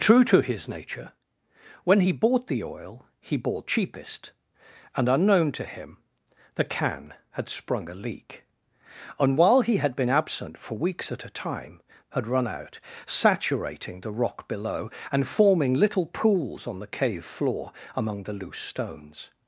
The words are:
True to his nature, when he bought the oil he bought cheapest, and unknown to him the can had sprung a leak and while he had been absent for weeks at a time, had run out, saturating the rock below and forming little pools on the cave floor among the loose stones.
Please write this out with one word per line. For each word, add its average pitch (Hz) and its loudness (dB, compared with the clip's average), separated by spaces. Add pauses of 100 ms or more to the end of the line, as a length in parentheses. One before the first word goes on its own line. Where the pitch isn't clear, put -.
True 247 8
to 170 6
his 113 -4
nature, - -10 (720)
when 196 6
he 185 4
bought 240 2
the 117 -2
oil 85 -10 (140)
he - -2
bought 104 -4
cheapest, - -4 (640)
and 120 2
unknown 165 4
to - -8
him 78 -12 (580)
the 156 -2
can 76 -4 (160)
had - -6
sprung 98 -6
a 90 -10
leak - -10 (720)
and 135 4
while 202 8
he 220 2
had 135 0
been 131 2
absent - -10
for - -8
weeks 180 -4
at - -8
a - -14
time, 92 -8 (300)
had 113 -2
run 127 0
out, 76 -8 (280)
saturating 95 0
the 110 -6
rock 110 -2
below 101 -4 (200)
and 139 2
forming 180 4
little 180 2
pools 151 0
on 101 -6
the 98 -10
cave 104 -2
floor 110 -4 (220)
among 107 -2
the 104 -6
loose 95 -8
stones. 78 -10 (160)